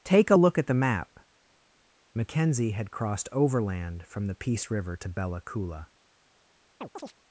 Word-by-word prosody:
Take 205 +3 +6
a - - +11
look 175 -2 +7
at 160 - +2
the 130 - +2
map! 125 -8 0 0.9
Mackenzie 120 0 0
had 105 -1 -6
crossed 105 -5 -4
overland 100 -11 0
from 105 0 -7
the 95 -2 -5
Peace 115 -1 -3
river 90 -5 -4
to 95 - -10
Bella 90 -1 -6
Coola. 85 -5 -8
105 Hz, 140 wpm, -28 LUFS, 90-130 Hz, 0.9 s, a